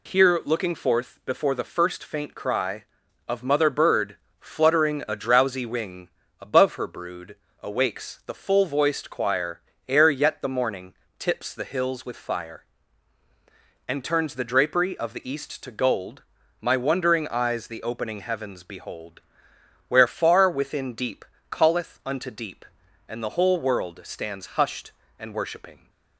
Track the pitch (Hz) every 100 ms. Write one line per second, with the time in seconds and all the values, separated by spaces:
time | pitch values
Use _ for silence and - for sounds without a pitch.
0 | - 185 190 175 139 160 175 165 139 120
1 | 127 _ - - 143 127 117 - 175 -
2 | - 151 147 - 131 110 92 107 _ _
3 | _ _ - 117 127 147 156 131 160 117
4 | 101 - _ _ - - 156 165 151 147
5 | 127 107 110 123 135 127 120 117 101 90
6 | 92 _ _ _ 104 147 190 - 101 87
7 | 87 90 90 104 _ _ 104 107 131 -
8 | - - - 117 - 196 180 143 147 139
9 | - - 104 95 87 85 _ _ - 139
10 | 160 135 147 - 131 131 120 98 92 _
11 | _ _ - - - - 104 131 131 127
12 | 127 120 - 90 82 82 _ _ _ _
13 | _ _ _ _ _ _ _ _ - 147
14 | - 165 156 123 120 127 147 175 185 -
15 | 117 113 131 143 - - 131 107 131 107
16 | 95 139 _ _ _ _ 117 127 127 180
17 | 170 165 156 120 120 120 - 113 120 120
18 | 113 107 107 110 104 92 87 95 - 85
19 | 82 82 _ _ _ _ _ _ _ 127
20 | 123 - 165 180 190 143 139 147 135 117
21 | 123 - - _ _ - 160 170 170 _
22 | 135 135 127 110 107 - - _ _ _
23 | - 117 113 - 185 180 131 120 90 85
24 | - - 110 98 - - 143 - - _
25 | _ _ 110 104 98 - - 76 _ _
26 | _